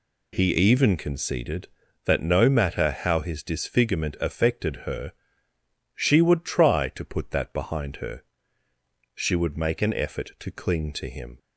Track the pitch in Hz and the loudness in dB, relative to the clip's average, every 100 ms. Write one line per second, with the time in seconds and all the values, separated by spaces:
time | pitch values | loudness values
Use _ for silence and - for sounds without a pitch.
0 | _ _ _ - 92 - 101 123 123 90 | _ _ _ 0 2 4 4 4 4 2
1 | - 69 - 64 60 85 - _ _ _ | -4 -6 -6 -6 -4 -8 -8 _ _ _
2 | - 82 82 90 123 131 90 - 78 - | 0 0 2 4 4 4 0 0 -2 0
3 | 90 82 76 76 - 80 - 123 117 87 | -2 0 -2 -8 -6 -6 0 0 2 0
4 | 78 - 78 - 117 - 82 69 - 62 | -2 -4 -6 0 0 0 -6 -6 -8 -6
5 | 71 _ _ _ _ _ _ _ _ - | -8 _ _ _ _ _ _ _ _ -6
6 | - 151 170 170 - - 151 85 67 - | 4 4 6 2 2 4 4 4 0 -6
7 | 76 - - 71 67 69 - 80 71 - | -6 -6 -2 -4 -2 -6 -4 -4 -6 -8
8 | 58 57 _ _ _ _ _ _ _ _ | -10 -10 _ _ _ _ _ _ _ _
9 | _ - - 87 85 76 80 82 107 - | _ -8 -2 0 0 -2 -2 0 -2 0
10 | 73 - - _ - - - 85 78 - | -4 -6 -10 _ -12 -6 -2 -2 -2 -6
11 | 65 67 62 62 _ | -8 -10 -12 -14 _